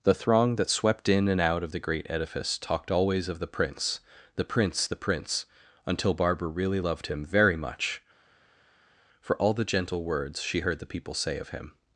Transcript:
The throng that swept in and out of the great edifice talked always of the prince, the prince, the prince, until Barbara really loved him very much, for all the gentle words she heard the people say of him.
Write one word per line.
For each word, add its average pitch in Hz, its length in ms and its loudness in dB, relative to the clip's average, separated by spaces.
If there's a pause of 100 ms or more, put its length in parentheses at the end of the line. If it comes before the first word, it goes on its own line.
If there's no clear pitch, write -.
The 98 120 6
throng 117 400 4
that 107 160 0
swept - 360 2
in 98 200 4
and 95 120 2
out 85 220 2
of 82 120 -6
the 87 60 -6
great 80 300 -4
edifice 80 480 -4
talked - 320 -4
always 95 400 2
of 85 80 -6
the 85 80 -6
prince, - 540 -4 (360)
the 87 100 -2
prince, - 420 0
the - 80 -6
prince, - 500 -4 (400)
until 92 300 0
Barbara 87 320 0
really 95 320 -2
loved 87 300 -2
him 76 180 -4
very 95 320 6
much, - 440 -6 (1200)
for - 160 0
all 104 160 4
the 113 120 0
gentle 90 380 -2
words 76 380 -4
she - 200 -2
heard 80 180 -2
the - 80 -12
people - 260 -8
say - 240 -4
of - 140 -8
him. - 220 -10 (240)